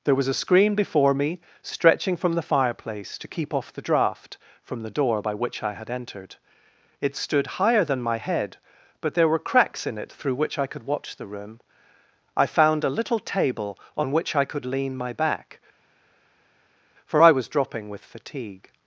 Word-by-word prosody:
There 140 - +4
was 135 0 0
a 135 - +1
screen 195 +8 +5
before 150 -9 +3
me, 145 +6 -2 0.2
stretching 175 +2 +3
from 175 0 0
the 170 - 0
fireplace 120 - -2
to - - -10
keep - - -6
off - - -3
the - - -10
draught - - 0 0.3
from 125 -3 -8
the 110 - -7
door 115 -3 0
by 105 0 -3
which 120 +3 -4
I 105 -1 -2
had 110 +2 -12
entered. 120 -7 -8 0.7
It 140 0 -1
stood 140 -2 -1
higher 210 +1 +4
than 135 -5 -2
my 115 -1 -1
head 110 - -3 0.4
but - - -2
there 165 -2 +4
were 160 0 +2
cracks 250 -1 +2
in 110 - -4
it 105 - -8
through 135 -3 -3
which 150 +3 -2
I 140 - +1
could 115 - -11
watch 145 +1 -4
the - - -10
room. 105 +3 -12 0.7
I - - +5
found 155 0 +3
a - - +2
little 230 +1 -1
table 115 - -2 0.2
on 150 -3 -1
which 160 0 0
I 140 - +5
could 140 -1 -7
lean 135 +1 -3
my 125 -1 -5
back, 155 +3 -3 1.4
for 155 - +4
I 165 -1 +11
was 130 -5 -2
dropping 120 -7 -2
with 100 -1 -11
fatigue. 110 -4 -11
135 Hz, 190 wpm, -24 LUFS, 115-155 Hz, 1.4 s, I